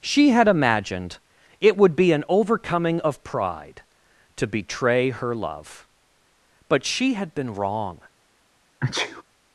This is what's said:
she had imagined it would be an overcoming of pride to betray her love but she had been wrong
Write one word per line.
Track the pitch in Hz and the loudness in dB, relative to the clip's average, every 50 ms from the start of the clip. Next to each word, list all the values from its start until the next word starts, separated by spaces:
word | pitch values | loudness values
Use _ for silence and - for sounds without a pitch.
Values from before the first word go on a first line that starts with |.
she | - - - 285 294 294 | -6 0 2 4 6 6
had | 226 240 233 | 6 6 6
imagined | 214 196 156 139 120 113 107 104 - 95 90 92 87 - - _ _ _ _ _ _ _ _ | 6 4 4 4 2 2 0 -2 -6 -8 -8 -8 -10 -12 -16 _ _ _ _ _ _ _ _
it | - 214 196 | 2 4 6
would | 196 202 185 147 | 6 4 4 6
be | 180 185 175 | 4 2 4
an | 160 147 143 | 2 0 0
overcoming | - 175 202 220 185 226 - - - 180 170 170 165 165 170 | 0 0 0 2 0 -2 -4 -2 -4 -2 0 0 0 -2 0
of | - 156 135 - _ | -2 -4 -4 -4 _
pride | - - 127 101 90 85 78 73 76 - - _ _ _ _ _ _ _ _ _ _ _ | -8 -4 -2 -2 -4 -4 -8 -14 -18 -20 -20 _ _ _ _ _ _ _ _ _ _ _
to | - 131 | -6 -4
betray | 107 107 110 - - - - 135 120 120 123 127 131 | -4 -4 -6 -6 -8 -8 -2 0 2 2 2 0 -2
her | 120 107 127 120 120 | -4 -4 -6 -6 -6
love | 113 95 78 76 76 78 - - - - _ _ _ _ _ _ _ _ _ _ _ _ _ _ _ _ _ | -6 -6 -8 -10 -12 -16 -20 -20 -20 -20 _ _ _ _ _ _ _ _ _ _ _ _ _ _ _ _ _
but | 160 135 - | -2 -2 -2
she | - - - 254 269 247 | -4 -4 -2 -2 -2 -2
had | 196 196 160 _ | -4 -6 -8 _
been | 147 135 120 104 | -8 -8 -6 -6
wrong | 98 101 98 104 110 107 92 85 71 - - _ _ _ _ _ _ _ _ _ _ _ _ _ _ - - - - - - - - - _ _ _ _ _ | -4 -4 -4 -4 -4 -6 -8 -10 -14 -20 -20 _ _ _ _ _ _ _ _ _ _ _ _ _ _ -6 -6 -4 -6 -8 -8 -10 -20 -20 _ _ _ _ _